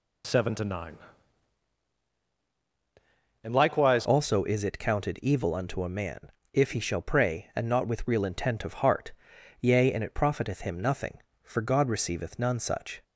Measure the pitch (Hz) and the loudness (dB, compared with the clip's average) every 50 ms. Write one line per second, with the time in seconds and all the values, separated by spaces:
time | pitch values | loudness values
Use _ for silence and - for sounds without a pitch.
0 | _ _ _ _ - - - 127 107 113 110 107 107 101 95 87 85 80 76 - | _ _ _ _ -8 0 2 2 2 2 -2 -2 -4 -4 -6 -8 -8 -12 -14 -18
1 | - - _ _ _ _ _ _ _ _ _ _ _ _ _ _ _ _ _ _ | -20 -20 _ _ _ _ _ _ _ _ _ _ _ _ _ _ _ _ _ _
2 | _ _ _ _ _ _ _ _ _ _ _ _ _ _ _ _ _ _ _ _ | _ _ _ _ _ _ _ _ _ _ _ _ _ _ _ _ _ _ _ _
3 | _ _ _ _ _ _ _ _ - 113 120 131 147 160 - 156 143 131 127 120 | _ _ _ _ _ _ _ _ -8 0 4 4 4 4 4 4 4 6 4 4
4 | - - 127 147 147 - 113 98 90 - 107 104 101 95 - - - 120 107 101 | 4 4 2 2 4 2 2 2 2 0 0 0 0 -4 -4 -2 -2 -2 -2 0
5 | 92 95 87 - - 127 143 131 - 87 80 92 92 87 - 95 90 90 90 104 | -2 -4 -6 -2 0 0 0 2 2 -2 -2 -2 -6 -6 -6 -6 -4 -4 -4 -6
6 | 104 85 67 - - - _ _ _ _ - 139 135 - - 120 - - 110 87 | -6 -6 -8 -12 -16 -20 _ _ _ _ 2 2 2 2 0 -6 -4 -2 -4 -4
7 | - - - 147 120 90 80 80 - _ _ - 117 117 120 123 - 113 120 - | -2 0 2 2 2 2 0 -4 -10 _ _ -4 -2 0 0 0 0 -2 -4 -4
8 | - - 117 107 98 95 90 - - 131 113 104 - - - - - 135 - - | -2 -2 0 0 0 -2 -4 -4 -4 -4 -4 -4 -8 -10 -6 2 2 2 2 2
9 | - - - _ _ - - - - - _ _ - 123 123 127 127 131 - 117 | -4 -14 -20 _ _ -20 -20 -20 -20 -20 _ _ 2 4 6 6 4 4 2 0
10 | 107 - _ - 147 147 147 - 107 - 95 - - 101 87 87 98 127 139 - | -4 -4 _ 0 0 0 0 -2 -4 -6 -4 -6 -6 -6 -6 -2 -2 -2 -2 -2
11 | - - - - _ _ _ _ _ - - 120 110 117 131 139 147 127 110 98 | -6 -10 -10 -12 _ _ _ _ _ -4 -4 -4 0 2 2 2 2 2 0 -2
12 | - - 87 82 87 80 - - 123 123 123 120 - - - - - - - - | -2 -4 -4 -6 -6 -10 -6 -2 -2 -2 -2 -2 -2 -2 -4 -4 -4 -12 -14 -16
13 | _ _ _ | _ _ _